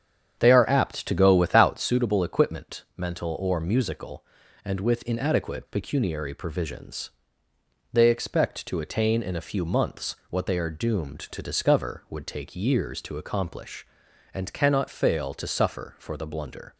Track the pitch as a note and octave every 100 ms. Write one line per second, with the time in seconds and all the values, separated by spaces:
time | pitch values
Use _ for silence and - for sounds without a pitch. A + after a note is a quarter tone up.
0 | _ _ _ _ A#2+ B2+ A2+ C#3 - -
1 | - F2 F#2+ F#2 E2+ A2+ F2+ - - B2
2 | A2+ G#2 F2 - D3 D#2+ - - _ -
3 | F2 E2+ E2+ D#2+ F#2+ F2 E2 A#2+ A2+ D2+
4 | - D2 _ _ _ _ G2+ F#2+ G#2+ A#2
5 | - A#2 C#3 A#2+ - C#2+ - G#2 - C#3+
6 | G2 D2+ D2 C#2+ E2 D#2 D2+ A#1 G1+ -
7 | - _ _ _ _ _ _ _ _ A#2
8 | A#2 A#2 - E3 C3 - - F2+ D2+ -
9 | A2 A2+ G2 E2+ - G2+ E2+ A#2 G2+ -
10 | - - _ F2+ F2+ F2+ E2 D#2 A#2 G#2
11 | C#2+ C#2 - - - - - C#3 A#1+ -
12 | _ D2+ D2+ - C#2+ F2 A2 B2+ C2+ -
13 | - D2 - G2+ F#2 - - - - _
14 | _ _ _ F#2+ F#2 - C#3+ C#3 - -
15 | B2+ E2 C#2+ D2 - - F#2+ - - -
16 | - D2 D#2+ D#2+ D2 - -